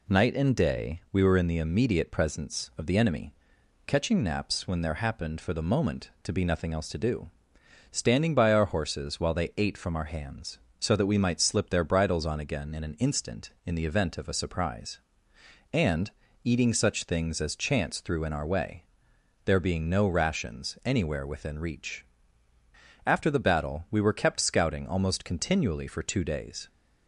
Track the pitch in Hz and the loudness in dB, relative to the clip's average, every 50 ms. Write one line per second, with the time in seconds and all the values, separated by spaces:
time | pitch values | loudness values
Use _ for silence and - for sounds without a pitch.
0 | _ - 98 95 110 123 - 120 139 139 120 - 90 73 64 58 55 60 80 87 | _ 2 4 4 4 4 2 2 2 2 4 4 2 2 2 -2 -4 -6 -8 -10
1 | _ _ - 98 98 95 92 92 87 85 85 82 80 80 82 107 131 117 95 80 | _ _ 2 4 6 6 6 4 4 2 0 0 0 0 2 2 2 4 2 2
2 | - - - - 82 78 - - 73 - - - - - _ - 80 78 90 104 | 0 0 0 -2 -2 0 -2 -6 -10 -8 -8 -10 -10 -10 _ -8 -4 0 2 2
3 | 117 104 76 60 50 - _ _ _ _ _ _ _ _ _ _ _ - - 143 | 2 2 0 -4 -8 -12 _ _ _ _ _ _ _ _ _ _ _ -2 0 0
4 | - - 226 190 117 85 71 69 - _ - - - - 92 85 82 80 78 - | 2 2 0 2 2 0 -2 -2 -4 _ -6 -6 -4 -2 -2 0 0 -2 -2 -2
5 | 113 113 110 - 85 80 80 78 - - 85 82 80 85 113 151 - 90 67 67 | -2 -4 -4 -4 -6 -6 -6 -6 -6 -4 -4 -2 0 0 0 2 0 -2 -4 -6
6 | - - _ _ _ - 82 92 90 87 85 - - 85 80 78 78 - - - | -10 -16 _ _ _ -4 -2 0 2 0 0 0 -2 -4 -4 -6 -6 -8 -6 -2
7 | - 120 110 - - - _ _ _ _ _ _ _ _ - - - _ - - | -2 -2 -2 -4 -8 -14 _ _ _ _ _ _ _ _ -20 -20 -20 _ -8 0
8 | - 120 120 139 160 165 151 127 113 110 107 107 104 - - 80 78 - - 76 | 2 4 4 4 2 2 4 4 6 6 6 6 4 4 2 -2 -2 -2 -4 -6
9 | 69 73 - - 82 82 80 85 85 - _ - 104 101 - - - 92 82 78 | -6 -6 -4 0 0 0 2 2 0 0 _ 0 0 0 -2 -4 -6 -4 -2 -2
10 | 78 76 78 78 73 69 69 - - - - _ _ _ _ _ - - 110 95 | -4 -4 -6 -8 -8 -8 -12 -12 -12 -14 -14 _ _ _ _ _ 0 0 2 4
11 | 104 98 104 101 98 90 82 - - - - 107 - - - 87 82 76 95 95 | 4 4 4 4 4 2 2 2 0 2 2 0 0 2 0 0 2 4 4 4
12 | 101 95 90 82 78 80 76 76 76 71 76 71 71 76 78 80 78 78 73 - | 4 4 2 0 0 -2 -2 -4 -4 -6 -6 -6 -6 -8 -8 -6 -8 -8 -4 -2
13 | 117 139 143 - - - 57 - - - _ _ _ 90 85 82 80 78 76 104 | -2 0 0 -2 -6 -8 -14 -14 -16 -18 _ _ _ -4 -2 -2 -2 0 0 0
14 | 98 78 - - 71 - - - - - - 92 87 78 57 57 - - - _ | 0 0 -2 -6 -8 -6 -6 -6 -6 -4 -4 -4 -4 -4 -4 -8 -12 -14 -16 _
15 | _ _ _ _ _ _ _ _ - - - _ _ _ - 165 165 107 82 80 | _ _ _ _ _ _ _ _ -20 -20 -20 _ _ _ -2 0 2 2 2 0
16 | 95 - _ _ _ _ _ _ _ 120 120 120 123 120 110 - - 104 - - | -2 -4 _ _ _ _ _ _ _ 0 2 4 4 2 2 2 2 2 0 0
17 | - - 87 82 82 80 80 - 78 76 - - - - 143 120 87 - - - | -4 -2 -2 0 0 -2 -2 -2 -4 -4 -4 -6 -2 0 0 0 0 -2 -6 -10
18 | _ - 90 78 80 78 76 73 76 78 95 90 71 - - - _ _ _ _ | _ -4 -2 -2 -2 -4 -4 -4 -2 -2 0 -2 -2 -4 -8 -18 _ _ _ _
19 | _ _ _ _ _ _ _ _ _ - 98 92 78 92 85 80 80 80 90 98 | _ _ _ _ _ _ _ _ _ 2 2 4 4 2 0 0 0 0 2 2
20 | 104 98 85 87 78 80 76 - - - 57 62 - - - - - 120 135 127 | 2 4 4 2 2 2 0 -4 -10 -10 -12 -10 -12 -12 -12 -8 -4 0 0 0
21 | 90 76 76 69 69 69 73 - - 78 73 76 82 85 73 - - - - - | 0 0 -2 -4 -4 -6 -8 -8 -8 -8 -6 -6 -6 -6 -6 -8 -10 -12 -12 -12
22 | _ _ _ _ _ _ _ _ _ _ _ _ _ _ _ - - - - _ | _ _ _ _ _ _ _ _ _ _ _ _ _ _ _ -20 -20 -20 -20 _
23 | - 131 143 - - 165 143 135 95 98 87 78 71 69 71 82 85 _ - 107 | 0 0 0 2 2 0 0 2 4 4 4 4 2 -2 -6 -8 -8 _ 0 2
24 | 101 107 101 - - 107 - - - - - 101 87 80 73 71 71 64 85 95 | 4 2 2 2 0 0 0 0 -4 0 2 2 2 2 0 -4 -6 -2 0 0
25 | 95 95 92 - - - 90 78 - - 185 196 156 98 78 71 69 67 - 85 | 2 0 0 -2 -4 -6 -6 -6 0 0 2 2 2 0 0 -2 -6 -6 -6 -6
26 | - - - 98 82 80 76 65 55 57 - - - - _ _ _ _ _ _ | -6 -2 -2 -2 -2 -2 -2 -4 -6 -10 -14 -14 -16 -16 _ _ _ _ _ _
27 | _ | _